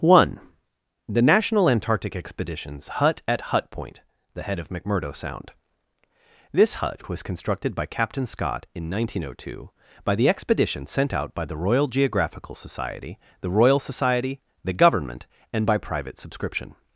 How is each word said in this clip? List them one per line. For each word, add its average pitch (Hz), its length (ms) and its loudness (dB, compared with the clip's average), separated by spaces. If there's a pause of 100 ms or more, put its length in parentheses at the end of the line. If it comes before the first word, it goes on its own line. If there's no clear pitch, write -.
One, 160 380 8 (680)
THE 110 140 2
NATIONAL 185 480 6
ANTARCTIC 110 460 0
EXPEDITION'S 80 720 -8 (160)
HUT 160 240 0
AT 120 140 -2
HUT - 280 -2
POINT, - 320 -10 (320)
THE - 80 -8
HEAD 98 160 -4
OF 82 120 -8
McMURDO 90 460 -2
SOUND - 360 -8 (1000)
This 202 240 4
hut - 320 -6
was 85 140 -4
constructed - 540 -4
by 80 100 -2
Captain 120 400 -4
Scott 64 480 -4
in 85 160 -6
nineteen 101 340 -2
oh 67 120 -8
two, 58 340 -12 (340)
by 101 120 2
the 117 120 4
Expedition 139 600 0
sent 139 260 0
out 71 220 -4
by 82 100 -2
the 78 100 -8
Royal 107 300 2
Geographical 117 720 -2
Society, 64 640 -8 (220)
the 87 100 -4
Royal 123 260 6
Society, 131 640 -2 (220)
the 92 100 -2
Government, 87 540 2 (260)
and 110 140 2
by 107 100 4
private 71 400 -4
subscription. - 560 -8 (220)